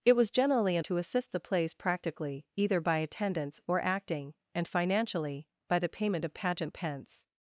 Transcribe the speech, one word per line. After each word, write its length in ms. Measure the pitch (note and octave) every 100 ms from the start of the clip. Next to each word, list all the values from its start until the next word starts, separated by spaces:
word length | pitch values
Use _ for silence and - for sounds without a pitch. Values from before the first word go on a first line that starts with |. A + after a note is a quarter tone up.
It 100 | -
was 180 | A#3+ A3+
generally 460 | B3 C#4 B3+ G3+ E3+
an 80 |
to 160 | D#3 F3
assist 340 | F3 B3 -
the 80 | -
plays 340 | - F3+ E3
practically, 720 | - F#3+ F3+ E3+ - D3 C#3 -
either 240 | - G3+ F#3
by 200 | E3 D#3+
attendance 640 | D#3 - G3+ E3 D3 - -
or 160 | F3+
acting, 520 | F#3 F#3+ - D3+ C#3 - _
and 140 | F3 E3+
financially, 800 | F3+ F3+ G3 A#3 F3 D3+ C#3+ - _ _
by 140 | F3
the 80 | F3
payment 340 | - G#3+ F3
of 100 | D#3
pageant 400 | - F#3+ F3 D#3
pence. 520 | - E3+ C#3 - - _ _ _